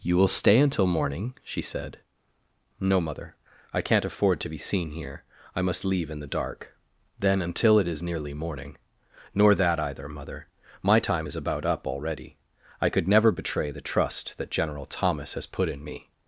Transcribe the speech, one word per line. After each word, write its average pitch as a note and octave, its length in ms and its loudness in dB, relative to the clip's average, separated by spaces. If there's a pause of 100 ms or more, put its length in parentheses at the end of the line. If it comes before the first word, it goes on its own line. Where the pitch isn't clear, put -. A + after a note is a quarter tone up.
"You F2 140 2
will F#2+ 100 6
stay G#2+ 300 4
until C#3 300 2
morning?" E2 560 -2
she - 180 -8
said. - 380 -6 (800)
"No, F#2+ 200 2
mother. D#2+ 360 -6 (360)
I F2+ 120 -2
can't A2 220 2
afford F#2 340 0
to E2+ 100 -6
be D#2+ 80 -6
seen E2 360 -2
here. C#2 320 -10 (300)
I F#2+ 60 0
must F#2 240 -2
leave F#2 240 0
in D2+ 100 -6
the D2 80 -8
dark." C#2 480 -6 (440)
"Then G2 200 2
until G#2+ 380 4
it F#2+ 100 4
is D#2+ 140 -4
nearly D#2+ 320 -4
morning." D2 460 -6 (560)
"Nor G#2 180 6
that E2+ 260 2
either, C#2+ 300 -6
mother. D2+ 380 -10 (340)
My G#2 180 4
time E2 280 -2
is D#2+ 100 -6
about D#2 300 -4
up E2+ 200 0
already. C#2 540 -6 (420)
I F2 80 2
could E2+ 200 0
never G#2+ 240 6
betray E2 400 -4
the D#2 80 -10
trust - 580 -2
that - 140 -6
General D2 340 -2
Thomas D#2 480 -2
has - 120 -6
put F#2 220 -2
in C#2+ 140 -6
me. - 300 -10 (140)